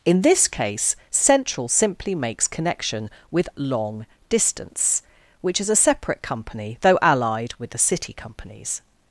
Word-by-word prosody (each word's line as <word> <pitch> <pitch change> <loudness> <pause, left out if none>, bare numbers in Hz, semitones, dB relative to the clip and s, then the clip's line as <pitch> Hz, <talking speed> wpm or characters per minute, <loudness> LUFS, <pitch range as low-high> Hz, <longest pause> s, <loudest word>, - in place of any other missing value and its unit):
In 175 +3 +3
this 370 +4 +6
case - - -1 0.2
central 265 - +3
simply 200 - +1
makes 115 - -1
connection 115 -10 -5 0.2
with 175 +2 -1
"Long 110 -6 -5 0.2
Distance," 230 -2 +1 0.4
which 185 +2 -1
is 200 - -4
a 215 - +2
separate 295 +5 +3
company, 110 -3 -9
though 185 -1 +6
allied 115 -4 +1
with 120 - -11
the - - -13
city - - +1
companies. - - -10
160 Hz, 140 wpm, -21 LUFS, -, 0.4 s, this